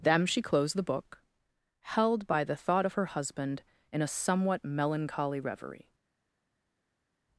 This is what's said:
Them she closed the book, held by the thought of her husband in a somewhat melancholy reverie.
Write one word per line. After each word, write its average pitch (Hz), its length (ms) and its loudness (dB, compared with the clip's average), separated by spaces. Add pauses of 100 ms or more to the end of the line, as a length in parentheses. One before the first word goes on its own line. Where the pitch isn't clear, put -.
Them 165 240 6
she 208 160 0
closed 147 340 0
the 190 80 -2
book, - 380 -6 (600)
held 220 440 0
by 151 200 2
the 147 100 -2
thought 185 300 2
of 190 80 -2
her - 120 0
husband 139 580 -4 (280)
in 151 120 0
a 151 40 0
somewhat 185 560 0
melancholy 147 760 -2
reverie. 104 500 -10 (1500)